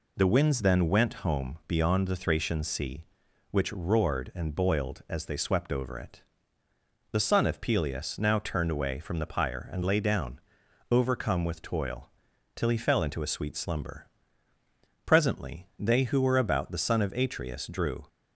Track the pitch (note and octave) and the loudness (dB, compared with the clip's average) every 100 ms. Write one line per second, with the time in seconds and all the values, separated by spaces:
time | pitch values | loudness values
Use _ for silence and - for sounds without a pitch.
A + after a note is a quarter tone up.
0 | _ - F#2+ A#2+ D3+ C3 G2 F#2 E2 G2+ | _ 2 4 6 4 4 4 4 4 4
1 | A#2 - F2+ D2 C2 D2+ - E2 D#2+ F#2 | 2 0 -2 0 -2 -8 -2 0 2 2
2 | F#2 F#2 - D#2+ - D#2+ D#2 - C#2 D2 | 0 -2 0 0 0 -2 -2 -4 -6 -8
3 | - _ _ _ _ G2 F2+ G#2 E2+ A2 | -14 _ _ _ _ -2 0 -4 0 2
4 | F2 C2+ C2 F2 D#2+ D2+ F#2 D#2 C2+ C2+ | 2 0 -6 -4 -4 0 2 2 -2 -8
5 | - E2 - D2 - F2+ - C#2 C2 A#1+ | -8 -6 -4 -6 0 -2 0 -4 -4 -10
6 | - - _ _ _ _ _ _ _ _ | -12 -18 _ _ _ _ _ _ _ _
7 | _ A2 - G3+ G2+ D2+ - G#2+ D2 C2 | _ -2 2 4 4 0 0 0 0 -4
8 | - - G#2+ G#2+ - F2+ E2 D2 C#2 C2 | -8 -2 0 0 0 -2 0 0 -2 -4
9 | - E2+ D2+ - D2 B1 - F#2 F2+ G#2 | -4 -4 -4 -2 -2 -4 -6 -4 0 0
10 | G#2 G#2 C2 C#2 _ _ _ _ _ B2 | 0 0 -2 -10 _ _ _ _ _ 2
11 | B2 B2 A2+ F2+ E2+ E2 - E2+ C2+ B1 | 2 -2 0 0 0 -4 -4 -4 -4 -6
12 | - _ _ _ _ - A#2 A2+ - B2+ | -14 _ _ _ _ -2 0 2 2 2
13 | D#2 D#2+ D2 - D2 - - D#2 C#2 - | 2 -2 -4 -4 -4 -4 -4 -4 -6 -12
14 | - _ _ _ _ _ _ _ _ _ | -18 _ _ _ _ _ _ _ _ _
15 | - D#3+ D3+ - C#2 D#2+ - - G2+ B2 | 4 4 4 -4 -8 -10 -16 -4 2 2
16 | B2+ C3+ C3 C3 A2+ C#2+ - E2+ - A2+ | 2 2 2 2 2 0 0 -6 0 2
17 | G2+ G#2+ C3 - B1+ B1 - F#2 E2 C2 | 2 0 -2 -2 -8 -6 -6 -2 -2 -2
18 | C2+ _ _ | -10 _ _